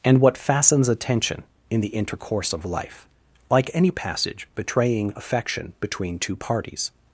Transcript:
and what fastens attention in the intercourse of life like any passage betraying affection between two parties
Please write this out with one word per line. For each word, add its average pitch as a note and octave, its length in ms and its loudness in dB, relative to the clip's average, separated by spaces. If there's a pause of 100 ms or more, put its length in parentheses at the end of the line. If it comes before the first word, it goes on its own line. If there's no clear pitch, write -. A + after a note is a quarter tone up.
and C3 160 8
what C3 180 6
fastens C#3 520 4
attention - 540 -2 (260)
in A2+ 120 2
the G2+ 80 -2
intercourse G#2 640 -4
of E2+ 120 -8
life - 420 -6 (420)
like C3 240 4
any F3 180 4
passage - 640 -6
betraying A2 580 0
affection - 680 -6
between F2 380 -4
two F#2 180 -4
parties - 540 -6 (240)